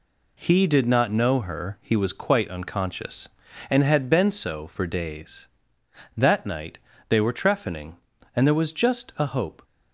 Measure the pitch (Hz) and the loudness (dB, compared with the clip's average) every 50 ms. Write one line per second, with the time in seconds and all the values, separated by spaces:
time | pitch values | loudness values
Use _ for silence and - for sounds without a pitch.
0 | _ _ _ _ _ _ _ _ - - 175 185 190 165 147 139 120 120 123 120 | _ _ _ _ _ _ _ _ 0 2 4 4 4 4 4 2 4 4 2 2
1 | 120 104 104 110 120 123 135 131 104 87 82 78 82 95 98 _ _ - 117 104 | 2 2 0 0 2 2 2 0 -2 -4 -6 -6 -6 -8 -8 _ _ 0 0 2
2 | 98 92 - - - - 143 120 104 - 95 90 87 - - 101 95 90 - - | 2 0 -4 -8 -2 0 0 0 0 -2 -6 -8 -8 -6 -4 -4 -4 -4 -6 -8
3 | - - - - - - _ _ _ - - - - - 131 139 143 139 151 147 | -10 -10 -10 -12 -14 -16 _ _ _ -20 -20 -20 -6 -2 0 2 2 4 2 2
4 | 131 127 151 170 196 208 196 - - 87 80 76 78 78 - - 92 85 90 90 | 2 2 2 4 4 2 0 -2 -6 -6 -6 -6 -10 -10 -4 -4 -4 -2 -2 -4
5 | 85 80 76 76 78 - - - - _ _ _ _ _ _ _ _ _ _ - | -4 -4 -8 -10 -14 -14 -16 -18 -18 _ _ _ _ _ _ _ _ _ _ -20
6 | - - _ 110 127 151 202 202 - 107 85 76 80 - - - _ _ _ _ | -20 -14 _ 2 4 4 4 2 -2 -8 -8 -6 -8 -12 -14 -18 _ _ _ _
7 | _ _ 113 110 107 117 117 - - 190 202 - - 95 85 76 76 80 85 _ | _ _ 2 2 2 2 -2 0 0 0 0 0 -4 -6 -6 -6 -10 -12 -16 _
8 | _ _ _ _ - _ _ 123 131 147 151 156 160 151 - - - 247 247 - | _ _ _ _ -20 _ _ 2 4 4 4 2 0 -2 -2 0 0 0 0 -2
9 | - - _ - 147 135 - 135 98 80 - - _ _ _ _ _ _ | -8 -12 _ -4 -4 -2 -2 -4 -4 -4 -8 -16 _ _ _ _ _ _